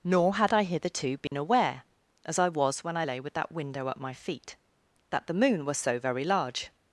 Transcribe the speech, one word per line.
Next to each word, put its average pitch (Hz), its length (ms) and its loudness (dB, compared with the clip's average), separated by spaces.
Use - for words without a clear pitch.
Nor 180 320 4
had 208 160 4
I 214 120 4
hitherto 160 560 -2
been 139 180 -6
aware, 151 460 2
as 160 140 -2
I 180 100 4
was 139 340 2
when 170 140 -4
I 165 80 0
lay 131 160 -4
with 139 140 -10
that - 180 -4
window 139 380 -6
at - 100 -6
my 131 140 -6
feet, - 420 -10
that - 160 -4
the 165 60 -4
moon 196 320 2
was 143 120 -2
so 123 220 0
very 127 240 -2
large. 160 480 -2